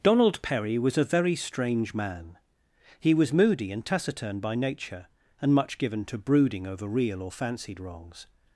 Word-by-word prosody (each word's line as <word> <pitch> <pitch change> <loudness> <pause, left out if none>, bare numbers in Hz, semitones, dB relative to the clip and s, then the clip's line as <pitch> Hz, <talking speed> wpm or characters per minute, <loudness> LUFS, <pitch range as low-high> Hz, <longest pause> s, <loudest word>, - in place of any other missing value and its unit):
Donald 215 -2 +6
Perry 115 -4 -1
was 130 +5 0
a 150 - +6
very 175 +3 +2
strange 120 -7 -2
man. 90 -5 -7 0.6
He 160 - +5
was 160 -3 +3
moody 180 - +4
and 110 +3 -7
taciturn 145 - -3
by 110 +2 -4
nature, 120 -8 -5 0.3
and 140 0 +3
much 140 -1 +2
given 110 -7 -3
to 120 - -8
brooding 125 -4 +2
over 95 +2 -8
real 110 -4 -1
or 95 0 -9
fancied 120 -4 -7
wrongs. 85 -2 -14
120 Hz, 170 wpm, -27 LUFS, 100-145 Hz, 0.6 s, Donald